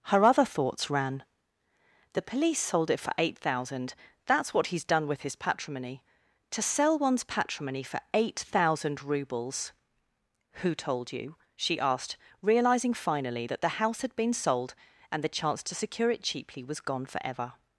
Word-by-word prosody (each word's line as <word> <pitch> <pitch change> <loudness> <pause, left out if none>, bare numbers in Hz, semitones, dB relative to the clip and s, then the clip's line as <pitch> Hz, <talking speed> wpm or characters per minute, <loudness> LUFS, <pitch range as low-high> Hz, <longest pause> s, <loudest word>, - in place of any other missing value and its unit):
Her 200 0 +5
other 265 +5 +9
thoughts 150 - -1
ran: 135 -2 -1 0.9
"The - - -1
police 305 +5 +1
sold 165 -3 +2
it - - +3
for - - -3
eight 165 0 +2
thousand. 125 0 -3 0.3
That's - - +3
what - - +3
he's 170 -4 -3
done 160 -2 +3
with 145 -2 -3
his 140 -2 -5
patrimony. 130 -2 -4 0.5
To 220 - -2
sell 300 +7 +4
one's 265 -4 +3
patrimony 135 -2 -3
for 130 - -5
eight 220 0 +2
thousand 155 -3 +1
rubles!" 135 -3 -3 0.9
"Who 180 -2 +2
told 130 -6 -4
you?" 140 +5 -8 0.2
she 170 -3 +1
asked, 130 -2 0 0.2
realizing 240 +3 +5
finally 125 - -2
that 120 - -5
the 170 +5 0
house 220 +1 +1
had 260 -3 -4
been 230 +1 +1
sold 125 - 0 0.4
and 155 - -1
the 155 - +1
chance 150 -1 -1
to 180 - -4
secure 230 +2 0
it 235 - -1
cheaply 135 - -4
was 150 +3 -6
gone 130 -1 -4
forever. 125 -2 -6
155 Hz, 165 wpm, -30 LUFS, 135-220 Hz, 0.9 s, other